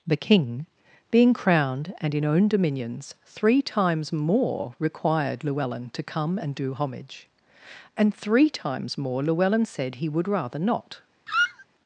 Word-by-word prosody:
The 155 -2 +2
King, 145 - +2 0.5
being 245 +2 +7
crowned 155 - +1
and 150 -2 -2
in 150 0 0
own 165 +8 +4
dominions, 140 - -2
three 225 +6 +2
times 175 - -1
more 165 - 0
required 155 -2 -1
Llewellyn 135 -4 -4
to - - -5
come 160 +4 -3
and 140 -8 -6
do 135 -2 -4
homage; 135 -2 -8 0.7
and 210 -1 +4
three 235 +10 +4
times 130 - -6
more 130 -2 -3
Llewellyn 190 +9 +2
said 130 - -6
he 160 +4 -4
would 170 +5 -2
rather 155 -9 -2
not. 230 +6 -3
155 Hz, 140 wpm, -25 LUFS, 140-200 Hz, 0.7 s, being